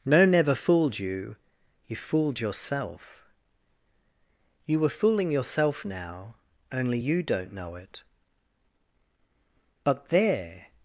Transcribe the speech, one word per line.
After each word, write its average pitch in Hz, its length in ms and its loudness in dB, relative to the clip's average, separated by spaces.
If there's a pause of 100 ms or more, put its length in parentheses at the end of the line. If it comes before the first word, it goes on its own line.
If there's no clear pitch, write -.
No 156 200 8
never 170 300 4
fooled 160 440 2
you, 95 360 -6 (520)
you 113 80 -8
fooled 151 440 -2
yourself 113 800 -6 (1500)
you 156 80 2
were 156 80 2
fooling 202 440 2
yourself 143 540 -2
now, 92 520 -10 (360)
only 127 280 -2
you 143 260 -2
don't 95 300 -4
know 87 240 -10
it. - 260 -18 (1800)
But - 240 0
there! 135 600 0 (160)